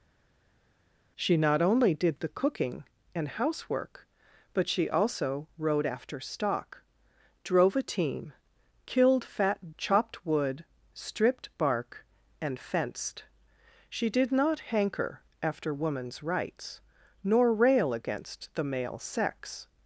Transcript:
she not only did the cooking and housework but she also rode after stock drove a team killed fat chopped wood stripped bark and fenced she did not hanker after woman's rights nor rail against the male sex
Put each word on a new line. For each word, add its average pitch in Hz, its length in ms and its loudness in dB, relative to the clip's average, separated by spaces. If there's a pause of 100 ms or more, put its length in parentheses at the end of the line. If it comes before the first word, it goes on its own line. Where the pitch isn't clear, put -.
(1160)
she 175 200 2
not 151 240 4
only 196 340 4
did 160 240 0
the 156 100 -4
cooking 131 540 -2 (320)
and 151 140 -2
housework - 760 -6 (480)
but 180 140 0
she 165 220 -2
also 151 580 0 (100)
rode 151 280 0
after 131 340 -6
stock - 640 -6 (640)
drove 185 320 6
a 269 60 0
team 143 500 -4 (520)
killed 254 380 4
fat 190 540 -2
chopped - 460 0
wood 147 400 0 (300)
stripped - 640 -2
bark 127 480 -2 (340)
and 135 200 -4
fenced - 640 -6 (680)
she 226 200 -2
did 254 200 2
not 294 400 0
hanker - 520 -2 (200)
after 156 320 -2
woman's 139 480 -4
rights - 600 -6 (420)
nor 233 280 4
rail 220 400 4
against - 640 -6
the 156 100 -2
male 131 360 -4
sex - 680 -6 (180)